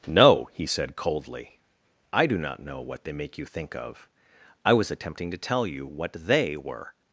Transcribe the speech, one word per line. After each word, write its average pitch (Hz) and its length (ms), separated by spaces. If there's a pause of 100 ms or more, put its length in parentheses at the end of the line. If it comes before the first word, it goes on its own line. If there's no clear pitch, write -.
"No," 92 440
he 82 140
said 69 300
coldly, - 640 (520)
"I 139 140
do 123 120
not 73 220
know 69 220
what 64 220
they 78 80
make 73 260
you 143 80
'think - 320
of.' - 320 (580)
I 107 80
was 110 180
attempting - 400
to 90 60
tell 123 300
you 69 200
what 76 260
they 85 440
were." 65 360 (200)